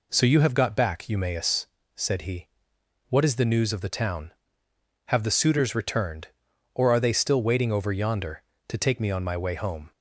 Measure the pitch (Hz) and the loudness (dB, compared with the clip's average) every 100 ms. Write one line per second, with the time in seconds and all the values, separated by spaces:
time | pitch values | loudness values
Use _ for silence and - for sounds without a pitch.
0 | _ - 123 151 151 127 123 107 120 - | _ 2 4 6 4 2 0 0 0 -2
1 | - 104 90 85 - - - _ _ - | -4 -2 -2 -2 -2 -4 -6 _ _ -8
2 | - 95 - 90 - _ _ _ _ _ | -4 -2 -4 -8 -12 _ _ _ _ _
3 | _ 131 151 120 117 113 110 104 95 - | _ 2 2 2 2 2 2 -2 -6 -2
4 | 110 85 78 _ _ _ _ _ _ _ | -2 -2 -8 _ _ _ _ _ _ _
5 | - 123 107 - 156 147 127 117 - 117 | -2 0 0 2 2 2 0 -2 -2 -2
6 | 90 80 - _ _ _ _ - 127 120 | -4 -8 -16 _ _ _ _ 0 2 4
7 | 120 110 - 135 110 123 120 104 101 98 | 2 0 0 0 2 0 2 0 0 -2
8 | 107 107 80 78 _ _ - - 135 123 | -2 -2 -4 -10 _ _ -10 -2 -2 0
9 | 107 92 90 87 90 87 104 80 78 _ | -2 -2 -2 -4 -4 -4 -6 -6 -12 _